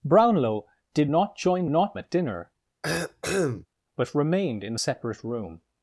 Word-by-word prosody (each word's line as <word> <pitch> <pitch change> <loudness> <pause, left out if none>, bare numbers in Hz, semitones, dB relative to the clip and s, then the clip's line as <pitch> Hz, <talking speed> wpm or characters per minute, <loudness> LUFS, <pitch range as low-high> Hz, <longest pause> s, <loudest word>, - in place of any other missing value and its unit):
Brownlow 150 - +5 0.3
did 150 -2 +3
not 170 +7 +2
join 180 -4 +1
not 170 +7 +2
at - - -11
dinner, 140 - -2 1.4
but 125 +2 -2
remained 150 - +1
in 115 +3 -6
separate 120 -5 -3
room. 110 -8 -7
145 Hz, 125 wpm, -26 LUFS, 115-180 Hz, 1.4 s, Brownlow